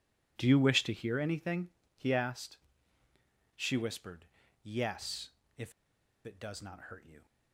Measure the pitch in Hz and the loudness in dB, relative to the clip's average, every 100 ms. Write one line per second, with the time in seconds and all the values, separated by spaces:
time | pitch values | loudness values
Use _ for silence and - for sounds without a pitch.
0 | _ _ _ - 120 139 135 127 - 107 | _ _ _ 0 6 8 8 4 0 -4
1 | 113 127 151 160 175 175 175 _ _ _ | -2 0 0 -2 -2 -4 -4 _ _ _
2 | 127 127 123 127 - - _ _ _ _ | 2 2 2 -6 -14 -16 _ _ _ _
3 | _ _ _ _ _ - - 127 110 - | _ _ _ _ _ -8 -2 0 -2 -6
4 | 92 85 82 _ _ _ 107 110 117 92 | -12 -14 -20 _ _ _ -8 -2 -2 -2
5 | - - - _ _ - 113 - _ _ | -8 -8 -12 _ _ -12 -12 -14 _ _
6 | _ _ 113 98 107 98 98 92 - 92 | _ _ -18 -12 -10 -10 -12 -14 -14 -16
7 | 78 76 _ _ _ | -18 -20 _ _ _